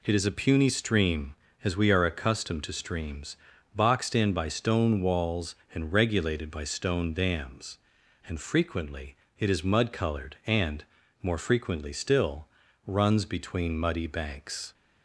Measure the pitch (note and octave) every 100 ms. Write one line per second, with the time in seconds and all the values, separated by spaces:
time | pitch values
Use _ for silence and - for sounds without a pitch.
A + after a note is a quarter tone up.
0 | - G#2 G2 - - C#3 C3+ - - A2
1 | F#2 D#2+ C#2 - _ _ G#2 F2+ G#2 F#2+
2 | E2+ - A2+ A2 - D#2+ - - - E2+
3 | D#2 C#2+ C#2 - - _ _ G#2 A2 B2
4 | - A#2+ G#2 F2 D#2+ - A2+ A2+ A2+ G#2
5 | F#2 F2+ E2+ E2+ D#2+ - _ E2+ D#2+ G2
6 | A#2 G2+ D#2+ D2+ D#2 D#2 D2+ - F#2+ F2
7 | E2+ D#2+ F#2 E2+ C#2 C#2 - - _ _
8 | _ _ - D#2+ - D#3 F3 F#2+ D2 C#2
9 | C2+ _ _ _ G#2 F2+ F#2 G#2+ A#2+ -
10 | E2 D2 C#2 - - A2 E2 D2+ - _
11 | _ _ F#2 E2 - A#2+ - E2 D2 D2
12 | - C#3 F2 D2 - _ _ _ - G2
13 | G#2 G#2+ - F2+ - F#2+ E2+ D#2+ E2 E2
14 | E2 E2 D2+ C#2+ - - - _ _ _